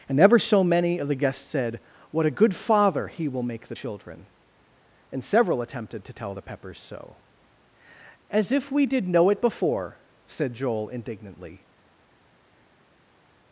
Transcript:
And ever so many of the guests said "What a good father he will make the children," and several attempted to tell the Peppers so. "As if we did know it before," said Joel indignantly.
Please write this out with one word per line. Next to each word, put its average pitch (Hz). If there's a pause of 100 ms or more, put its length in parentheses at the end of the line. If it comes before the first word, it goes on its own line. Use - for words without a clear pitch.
And 139
ever 202
so 196
many 175
of 147
the 143
guests 131
said 120 (320)
"What 156
a 156
good 190
father 196
he 156
will 127
make 117
the 117
children," 101 (840)
and 135
several 185
attempted 117
to 120
tell 101
the 98
Peppers 95
so. - (1120)
"As 214
if 269
we 285
did 247
know 175
it 208
before," 120 (300)
said 131
Joel 110
indignantly. 98 (1900)